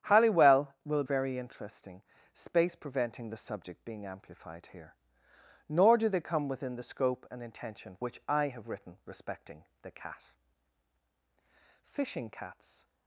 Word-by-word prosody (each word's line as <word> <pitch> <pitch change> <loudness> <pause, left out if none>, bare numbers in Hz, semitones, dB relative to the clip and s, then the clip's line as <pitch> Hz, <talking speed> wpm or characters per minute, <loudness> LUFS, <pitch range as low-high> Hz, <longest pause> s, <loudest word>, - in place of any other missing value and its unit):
Halliwell, 160 -11 +8
will 150 -1 0
very 135 -1 -1
interesting, 105 -6 -11 0.3
space 170 0 +1
preventing 125 -7 -4
the 110 - -8
subject 90 -5 -4
being 110 -3 -9
amplified 95 -3 -13
here. - - -18 0.7
Nor 195 +10 +8
do 220 -1 +2
they 185 -4 0
come 155 -3 -1
within 130 -1 -5
the 125 - -8
scope 125 0 0
and 125 - -10
intention 105 -5 -9
which 125 -1 -5
I 145 0 +3
have 125 -5 -12
written - - -10
respecting 75 - -9 0.2
the - - -13
cat. 65 +2 -13 1.5
FISHING 255 - -3
CATS. - - -9
130 Hz, 135 wpm, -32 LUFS, 110-150 Hz, 1.5 s, Halliwell